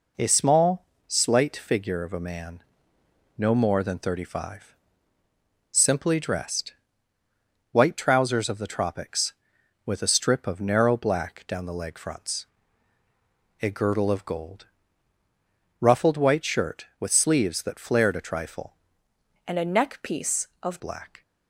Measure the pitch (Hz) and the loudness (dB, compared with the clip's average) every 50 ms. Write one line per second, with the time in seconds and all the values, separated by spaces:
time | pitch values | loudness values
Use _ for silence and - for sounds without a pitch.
0 | _ _ _ - 117 113 - - - 139 147 160 165 175 185 180 _ _ _ _ | _ _ _ -4 0 0 2 2 4 4 6 6 6 4 0 -2 _ _ _ _
1 | _ _ - - - - 113 123 143 147 - - - - 127 104 98 110 92 87 | _ _ -2 -2 2 4 4 4 4 2 -4 -14 -4 -2 -2 -2 0 -2 -4 -4
2 | 85 85 98 87 87 87 87 85 82 82 85 85 _ _ _ _ _ _ _ _ | -4 -6 -6 -8 -6 -8 -8 -8 -10 -12 -14 -18 _ _ _ _ _ _ _ _
3 | _ _ _ _ _ _ _ - 104 107 117 123 117 107 98 98 95 101 90 90 | _ _ _ _ _ _ _ -2 0 2 2 4 2 2 2 2 0 -2 -6 -4
4 | - 95 90 87 87 - - 85 85 87 95 95 - - _ _ _ _ _ _ | -4 -4 -4 -4 -8 -8 -8 -8 -8 -8 -12 -16 -20 -20 _ _ _ _ _ _
5 | _ _ _ _ _ _ _ _ _ _ _ _ _ _ - - - - 139 139 | _ _ _ _ _ _ _ _ _ _ _ _ _ _ 0 2 2 2 2 0
6 | - 165 160 160 151 - 101 80 - - - - - - _ _ _ _ _ _ | 0 0 0 0 0 -2 -4 -4 -4 -6 -8 -8 -8 -10 _ _ _ _ _ _
7 | _ _ _ _ _ _ _ _ _ _ _ _ _ _ - 113 123 170 - - | _ _ _ _ _ _ _ _ _ _ _ _ _ _ 4 4 4 4 2 -2
8 | - 143 131 131 131 120 123 117 107 - 104 107 107 - - - 98 85 - 87 | 2 4 4 4 4 2 0 -2 -2 -4 -6 -6 -8 -8 -4 -4 -4 -4 -4 -8
9 | 82 _ - - - - _ _ _ _ _ _ _ _ _ _ _ - 101 - | -14 _ -4 -4 -4 -4 _ _ _ _ _ _ _ _ _ _ _ -6 -4 -2
10 | - - - - - - 127 127 - 101 90 90 101 98 101 110 117 120 120 117 | -2 0 0 0 2 2 0 0 0 -6 -6 -4 -2 2 4 4 4 4 4 2
11 | - 110 95 87 80 - _ - - - 98 90 90 90 87 87 85 82 80 - | 0 0 0 0 -2 -6 _ -20 -10 -8 -8 -8 -6 -8 -8 -8 -8 -8 -10 -10
12 | - - 76 - _ - - - - _ _ _ _ _ _ _ _ _ _ _ | -12 -12 -12 -10 _ -10 -10 -10 -10 _ _ _ _ _ _ _ _ _ _ _
13 | _ _ _ _ _ _ _ _ _ _ _ _ - 104 98 - 107 101 104 107 | _ _ _ _ _ _ _ _ _ _ _ _ -4 -4 -2 0 0 0 2 2
14 | 104 101 101 95 - - 90 82 80 82 95 - - _ _ _ _ _ _ _ | 2 0 0 -2 -2 -8 -8 -8 -8 -12 -16 -20 -20 _ _ _ _ _ _ _
15 | _ _ _ _ _ _ _ _ _ _ _ _ _ _ _ _ 120 117 120 - | _ _ _ _ _ _ _ _ _ _ _ _ _ _ _ _ 6 6 6 6
16 | - 165 151 147 143 135 143 160 - - - 123 92 78 - - - _ _ _ | 4 2 2 4 4 4 4 2 -2 -2 -2 -2 -2 -2 -6 -14 -20 _ _ _
17 | 101 98 - - - 156 160 143 107 87 87 - - 104 - - - - 120 117 | -4 0 0 2 4 4 4 4 2 0 -2 -4 -6 -8 -10 -10 -4 0 2 4
18 | 113 104 87 85 - - - 82 82 - - - 82 - _ _ _ _ _ _ | 4 4 2 -2 -6 -6 -6 -6 -6 -8 -10 -12 -12 -12 _ _ _ _ _ _
19 | _ _ _ _ _ _ _ _ _ - 180 175 170 175 180 214 269 277 - - | _ _ _ _ _ _ _ _ _ -6 -4 -4 -2 0 2 0 0 0 -6 -16
20 | - - 170 - - - - - - _ _ _ - 180 180 - - 82 85 82 | -8 -8 -8 -6 -4 -4 -4 -4 -6 _ _ _ -8 -8 -8 -8 -10 -10 -10 -12
21 | - - _ - _ _ _ _ _ | -14 -18 _ -20 _ _ _ _ _